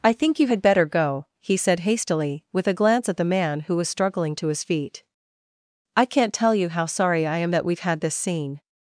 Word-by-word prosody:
"I 225 +1 +6
think 310 +6 0
you 300 - +5
had 230 -5 0
better 195 -4 +5
go," 150 -3 -1
he 195 - 0
said 180 -1 +2
hastily, 165 -8 -1
with 185 +1 -2
a 200 - +3
glance 215 +4 +2
at 190 - -2
the 175 - 0
man 170 -5 0
who 170 +3 -3
was 170 -1 -1
struggling 180 -6 -2
to 160 - -4
his 150 -1 -2
feet. 150 -6 -5 0.9
"I 240 - +7
can't 250 -4 +1
tell 225 -1 +3
you 185 -4 0
how 165 0 -2
sorry 170 -1 +1
I 160 +2 -2
am 170 0 -1
that 165 -1 +1
we've 175 -1 -2
had 165 -3 -2
this 160 -3 -2
scene." 150 -8 -4
175 Hz, 230 wpm, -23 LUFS, 160-205 Hz, 0.9 s, I